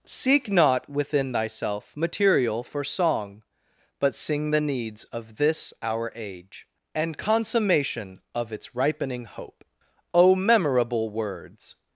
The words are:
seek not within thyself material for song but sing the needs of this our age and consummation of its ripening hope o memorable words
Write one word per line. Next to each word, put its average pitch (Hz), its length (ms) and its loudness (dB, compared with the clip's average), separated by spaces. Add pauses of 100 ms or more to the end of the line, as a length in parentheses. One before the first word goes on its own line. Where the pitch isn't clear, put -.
seek - 440 2
not 151 400 2
within 139 420 0
thyself 110 640 -4
material 147 680 2
for 143 200 -6
song 113 600 -2 (560)
but 139 160 2
sing 151 360 0
the 151 100 2
needs 120 440 -4
of 113 320 -12
this 151 440 0
our 113 340 -2
age 98 520 -12 (280)
and 156 220 -2
consummation 185 1040 0 (120)
of 117 180 -4
its - 240 -10
ripening 131 500 -2
hope - 380 -14 (500)
o 185 220 8
memorable 131 760 2
words 98 680 -6 (200)